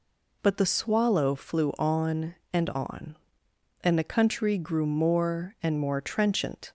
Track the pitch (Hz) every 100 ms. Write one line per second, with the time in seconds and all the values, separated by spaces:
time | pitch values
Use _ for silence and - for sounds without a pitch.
0 | _ _ _ _ 202 - 190 - - 220
1 | 240 190 135 139 - 165 151 - 156 160
2 | 160 160 160 - _ 175 170 139 - -
3 | 147 - _ _ _ _ _ _ 180 165
4 | - - 220 - 214 202 156 160 151 151
5 | 160 170 170 170 180 _ 165 151 143 139
6 | - - 208 196 - - -